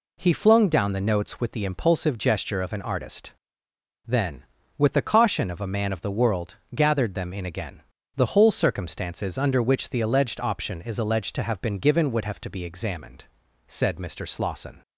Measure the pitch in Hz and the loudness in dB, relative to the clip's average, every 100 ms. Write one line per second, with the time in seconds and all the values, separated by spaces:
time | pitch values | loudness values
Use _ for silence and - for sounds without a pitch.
0 | _ _ 180 156 208 226 202 143 101 95 | _ _ 0 4 6 6 6 4 2 0
1 | 101 107 101 - 117 110 98 95 165 160 | 2 0 0 -4 -4 -2 -4 0 2 2
2 | 165 117 131 107 - 98 92 101 120 95 | 0 0 0 0 0 -4 -4 -4 -4 -6
3 | 65 - - _ _ _ _ _ _ _ | -6 -10 -12 _ _ _ _ _ _ _
4 | 113 120 90 67 - _ _ - 143 147 | -2 -2 -2 -6 -18 _ _ 0 2 2
5 | - 220 233 - 98 87 98 98 101 95 | 2 4 4 2 -2 -4 -4 -2 -2 -2
6 | 104 101 120 92 87 - _ 123 147 139 | -4 2 2 2 -6 -14 _ 0 2 2
7 | 113 92 90 101 92 80 76 - _ _ | 0 -2 -6 -6 -6 -6 -10 -14 _ _
8 | _ - 123 202 220 - - - 87 - | _ 0 2 6 6 6 0 0 -6 -6
9 | 90 - 98 107 139 127 117 131 - 123 | -6 -4 -4 0 0 2 2 0 0 -2
10 | 110 131 127 - 120 101 - 87 104 104 | 2 2 0 -2 -4 -4 -4 -6 -4 -2
11 | 107 110 - - 113 110 113 98 139 147 | 0 0 -2 -4 -4 -2 -2 2 2 2
12 | 151 113 107 - 101 92 87 82 110 85 | 0 0 -4 -6 -8 -6 -8 -4 -4 -4
13 | 65 64 - _ _ _ _ - 107 85 | -10 -20 -20 _ _ _ _ -2 0 0
14 | 90 - 90 - 90 85 67 62 _ | -8 -6 -6 -2 -2 -2 -8 -12 _